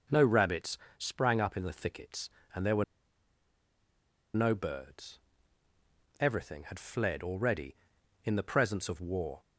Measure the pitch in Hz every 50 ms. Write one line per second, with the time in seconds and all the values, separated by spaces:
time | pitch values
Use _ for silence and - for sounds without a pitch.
0 | _ - 147 151 147 120 110 113 101 87 90 80 - - - - - - - _
1 | - - - - 131 123 117 113 107 98 - 101 92 85 82 - - 85 - -
2 | - _ - - - - _ - _ _ - 92 95 104 107 104 104 _ _ _
3 | _ _ _ _ _ _ _ _ _ _ _ _ _ _ _ _ _ _ _ _
4 | _ _ _ _ _ _ - 110 117 113 110 98 92 80 71 67 65 - - -
5 | - - - - _ _ _ _ _ _ _ _ _ _ _ _ _ _ _ _
6 | _ _ _ _ 143 143 113 101 - - 78 73 73 - 98 - - - - 123
7 | 113 98 80 71 - 90 92 92 113 123 107 80 69 67 - _ _ _ _ _
8 | _ _ _ _ _ 113 107 101 98 - - 143 123 104 104 95 - - 90 80
9 | 87 87 92 92 85 76 67 - _ _ _